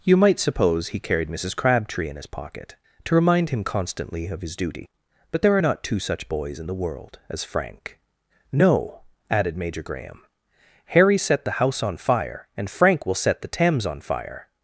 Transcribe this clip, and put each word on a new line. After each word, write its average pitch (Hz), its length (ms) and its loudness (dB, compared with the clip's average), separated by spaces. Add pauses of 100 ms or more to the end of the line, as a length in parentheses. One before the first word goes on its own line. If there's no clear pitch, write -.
You 180 140 6
might 196 220 4
suppose 85 480 2
he 98 120 -6
carried 82 300 -2
Missus 82 240 -6
Crabtree 110 560 0
in 71 60 -12
his 71 100 -14
pocket, - 500 -14 (300)
to - 80 0
remind 170 380 4
him 113 120 -2
constantly 90 640 -4
of 95 140 -6
his 82 160 -8
duty; - 340 -6 (400)
but 165 120 -2
there 202 160 4
are 190 60 2
not 151 220 0
two 104 160 -2
such - 300 -6
boys 73 300 -4
in 82 100 -8
the 92 140 -6
world 76 480 -6
as - 160 -8
Frank!" - 520 -8 (540)
"No," 143 520 4 (280)
added 90 260 0
Major 82 260 -6
Graham; 62 420 -12 (600)
"Harry 196 300 6
set - 280 0
the 104 180 -2
house 135 180 0
on 95 160 -2
fire, 82 600 -2
and 101 120 -6
Frank 180 380 2
will 92 80 0
set - 260 0
the - 60 -10
Thames 156 400 0
on 71 140 -6
fire!" 62 480 -8 (160)